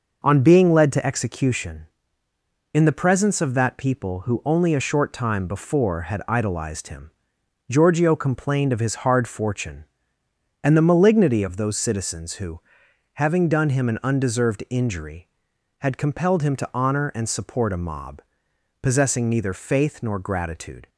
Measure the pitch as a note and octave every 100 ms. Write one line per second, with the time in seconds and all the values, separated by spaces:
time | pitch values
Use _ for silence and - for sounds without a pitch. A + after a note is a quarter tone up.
0 | _ _ C3+ C#3+ B2+ F3+ F3+ D#3+ D3+ C#3
1 | C3+ - A#2 - C3+ A#2+ F2 D#2+ D#2+ _
2 | _ _ _ _ _ _ _ D3+ D#3 C#3+
3 | F3+ F#3 G#3 - D3+ B2+ B2+ - C3+ B2+
4 | F#2+ F#2 A#2+ A#2 C#3+ E3 F3 C#3+ - D3
5 | C#3+ - A#2+ G#2 F2+ G2 - D3+ A2 E2+
6 | E2 G2+ - A#2 G#2+ E2+ D#2 D#2 - C#2+
7 | D2 _ _ _ _ _ - B2 E3+ E3
8 | E3+ D#3 C#3 B2 - C#3+ C#3 A2+ A2+ -
9 | C3 B2+ A#2 - G#2+ G2+ D#2+ C#2+ D#2 _
10 | _ _ _ _ _ _ C#3+ D#3 D#3+ F3
11 | G3+ A3 E3+ A2+ F#2+ F#2 G#2+ G#2+ - G2+
12 | - E2 E2 - F#2 E2 _ _ _ _
13 | _ - D3+ F3+ E3 D#3 D#3 C3 B2 A2
14 | B2+ C3+ C3 A2+ A#2+ G#2 - B2+ B2 F2
15 | D2+ E2 _ _ _ _ _ _ C#3 B2
16 | D3 - F3+ F#3 D3 C#3 - B2 C3 C#3
17 | C#3+ A2+ A2+ - G2+ C3 A2 F2+ E2+ D2
18 | C2+ C#2 _ _ _ _ _ _ C3 B2+
19 | C3+ C3 A#2 A#2 G2 F#2 - C3+ D3 -
20 | A#2 G2+ F#2 F#2 E2+ D#2+ - B1 -